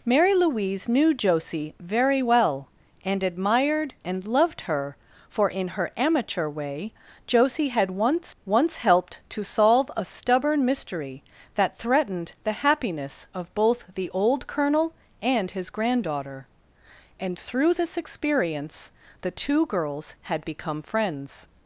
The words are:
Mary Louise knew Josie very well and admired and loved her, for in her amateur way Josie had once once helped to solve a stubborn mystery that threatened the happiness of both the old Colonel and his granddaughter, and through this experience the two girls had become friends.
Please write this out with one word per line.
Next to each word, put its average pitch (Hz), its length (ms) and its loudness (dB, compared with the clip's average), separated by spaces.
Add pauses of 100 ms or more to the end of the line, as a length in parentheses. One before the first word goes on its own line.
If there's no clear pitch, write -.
Mary 320 300 4
Louise 226 560 0
knew 294 240 4
Josie 165 680 0
very 247 440 0
well 208 480 2 (340)
and 190 160 0
admired 240 720 0 (100)
and 185 220 -4
loved 277 360 2
her, 143 360 -4 (320)
for 208 180 2
in 185 220 -2
her 175 260 -4
amateur 240 540 0
way 147 420 -6 (360)
Josie 262 400 2
had 226 240 2
once 233 520 -2
once 240 340 2
helped - 520 2
to 208 140 -6
solve 226 520 4
a - 80 -2
stubborn 262 640 0
mystery 160 580 -4 (300)
that - 240 0
threatened 220 560 0 (100)
the 214 200 -4
happiness 190 720 -2
of 180 180 -10
both 226 400 0
the 190 160 -4
old 233 380 0
Colonel 302 480 0 (260)
and 220 300 0
his 185 180 -6
granddaughter, 156 760 -2 (720)
and 180 180 -4
through 311 380 0
this 339 200 -2
experience 175 960 -4 (300)
the 180 100 -4
two 294 360 0
girls 156 540 -4
had 156 220 -4
become 156 380 -6
friends. 156 680 -4 (180)